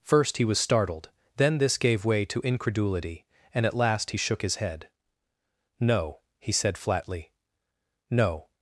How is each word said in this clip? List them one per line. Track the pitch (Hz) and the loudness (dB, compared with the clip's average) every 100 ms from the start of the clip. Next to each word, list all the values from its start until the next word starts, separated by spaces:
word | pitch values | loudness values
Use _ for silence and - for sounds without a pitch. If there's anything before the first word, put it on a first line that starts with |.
First | - 151 139 - | 4 2 2 0
he | |
was | 113 104 | 0 0
startled, | - 117 95 80 - _ _ - | 2 2 0 -6 -12 _ _ 0
then | 143 156 | 0 2
this | 135 - | 0 2
gave | 123 110 | 2 2
way | 110 107 | 2 0
to | 101 117 | 0 -2
incredulity, | 131 123 - 107 104 90 85 82 _ _ _ | -2 -2 -2 0 0 -2 -4 -12 _ _ _
and | 123 | 0
at | 113 | 0
last | 120 120 110 - | 2 2 0 -4
he | 104 | -4
shook | - 110 | -2 -2
his | 98 - | -2 -4
head. | 101 80 - _ _ _ _ _ _ _ _ _ | -6 -8 -16 _ _ _ _ _ _ _ _ _
"No," | 120 110 80 - _ _ | 2 2 0 -8 _ _
he | - | -4
said | - 107 90 | 0 0 -2
flatly. | - 90 - 90 - _ _ _ _ _ _ _ _ | -2 -2 -2 -10 -12 _ _ _ _ _ _ _ _
"No." | 120 104 78 - _ | 2 2 0 -12 _